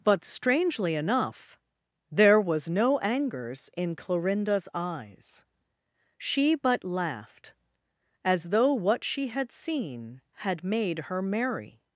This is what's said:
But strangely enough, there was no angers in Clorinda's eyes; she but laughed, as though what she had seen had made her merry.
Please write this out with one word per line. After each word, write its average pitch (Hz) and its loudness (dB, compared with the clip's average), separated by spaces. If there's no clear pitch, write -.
But 202 4
strangely 254 0
enough, 156 -2
there 208 8
was 165 -2
no 226 2
angers 185 -4
in 175 -2
Clorinda's 196 -2
eyes; 156 -8
she 285 2
but 254 0
laughed, 175 -6
as 180 2
though 240 4
what 214 0
she 269 -4
had 254 -4
seen 131 -8
had 175 -4
made 190 -2
her 185 -6
merry. 196 -4